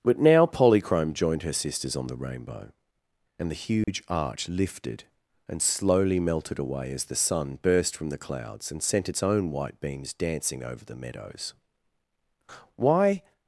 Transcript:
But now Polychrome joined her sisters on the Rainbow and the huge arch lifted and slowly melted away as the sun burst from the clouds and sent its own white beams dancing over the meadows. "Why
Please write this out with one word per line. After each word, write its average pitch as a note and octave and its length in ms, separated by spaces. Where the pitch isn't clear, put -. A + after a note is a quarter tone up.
But A#2+ 140
now D#3+ 300
Polychrome F#2+ 640
joined D#2+ 300
her D#2 100
sisters C#2 420
on B1+ 120
the B1+ 80
Rainbow B1+ 560
and E2+ 140
the D#2 40
huge G#2+ 520
arch D#2 420
lifted F2+ 540
and E2 140
slowly F#2+ 580
melted E2 380
away C2+ 340
as C2+ 140
the - 100
sun C#2 460
burst F2+ 340
from D#2 140
the C#2+ 80
clouds A#1 540
and D#2 100
sent - 280
its - 140
own F#2+ 280
white C#2 300
beams C#2 320
dancing D2+ 500
over A#1+ 220
the A1+ 100
meadows. A#1+ 580
"Why F#3 460